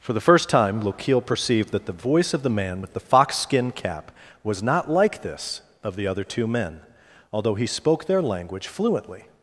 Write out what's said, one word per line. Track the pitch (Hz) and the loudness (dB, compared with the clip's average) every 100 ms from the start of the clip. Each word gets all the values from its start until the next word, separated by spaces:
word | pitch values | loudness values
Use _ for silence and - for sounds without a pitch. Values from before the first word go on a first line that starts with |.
For | - | -4
the | 107 | 0
first | - 175 - | 6 6 6
time | 139 104 107 | 2 4 0
Lochiel | 104 - - 127 | -4 -4 0 0
perceived | 123 117 - 113 104 | 2 -2 2 0 2
that | 101 | -4
the | - | -6
voice | 87 123 160 175 | -8 0 0 0
of | 160 | -2
the | 135 | -2
man | 104 95 92 | -2 -2 -6
with | 95 | -8
the | - | -10
fox | - 131 139 - | 4 4 4 0
skin | - 135 123 | 0 0 0
cap | - 95 78 - - - - | -4 -6 -6 -12 -20 -20 -10
was | 107 98 | -6 -2
not | 113 175 147 | 0 -2 0
like | 165 208 - | 2 2 0
this | 92 73 - - _ _ | -10 -10 -10 -12 _ _
of | 107 92 | -8 -4
the | 98 | -2
other | 95 | -2
two | 95 - 113 | -4 -2 0
men, | 120 87 80 - - - - _ | -2 -4 -8 -20 -20 -20 -20 _
although | 107 110 | -2 0
he | 101 117 | 0 -2
spoke | - - 160 | 0 0 0
their | - 190 | 2 0
language | 147 92 87 92 - | 0 -4 -6 -10 -10
fluently. | - 226 147 - 92 - _ | -4 -2 -2 -6 -18 -18 _